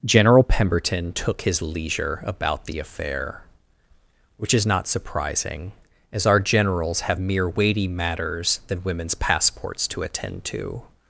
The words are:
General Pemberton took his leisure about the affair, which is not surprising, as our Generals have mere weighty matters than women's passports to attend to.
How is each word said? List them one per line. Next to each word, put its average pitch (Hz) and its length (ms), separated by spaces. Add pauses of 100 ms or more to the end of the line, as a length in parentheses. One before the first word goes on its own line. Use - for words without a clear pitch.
General 117 400
Pemberton 87 680
took - 300
his 87 200
leisure 80 640
about 78 420
the 78 140
affair, 67 640 (960)
which 107 160
is 107 120
not 98 220
surprising, 76 880 (380)
as 104 140
our 104 140
Generals 92 600
have 90 180
mere 95 320
weighty 101 400
matters 85 800
than 90 160
women's 85 300
passports - 760
to - 140
attend - 420
to. 98 380 (280)